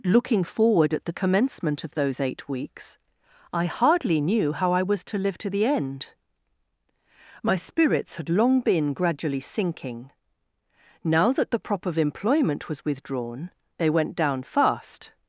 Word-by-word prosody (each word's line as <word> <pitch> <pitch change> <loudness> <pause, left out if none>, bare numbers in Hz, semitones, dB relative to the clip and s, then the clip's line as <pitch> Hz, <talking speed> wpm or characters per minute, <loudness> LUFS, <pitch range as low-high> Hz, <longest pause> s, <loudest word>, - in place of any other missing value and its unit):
Looking 225 +1 +3
forward 170 -5 +3
at - - -7
the 170 - -4
commencement 185 - 0
of 160 - -9
those 140 -3 -1
eight 135 0 -4
weeks, 130 -2 -7 0.6
I 170 0 0
hardly 235 - +3
knew 160 +1 +1
how 180 +3 0
I 180 0 +3
was 200 0 -1
to 205 - -4
live 195 -2 -2
to 200 - -4
the 200 +2 0
end. 135 - -2 1.3
My - - +2
spirits 310 - 0
had 165 -1 -7
long 245 +8 +4
been 150 -9 +1
gradually 155 -4 -1
sinking; 135 - -5 0.9
now 165 +9 +4
that - - -1
the 235 - 0
prop 200 -4 -4
of 175 -4 -3
employment 190 - +1
was 150 -5 -6
withdrawn, 135 +1 -5 0.3
they 160 -2 +2
went 160 0 0
down 140 -6 0
fast. 280 - 0
170 Hz, 155 wpm, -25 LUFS, 145-205 Hz, 1.3 s, long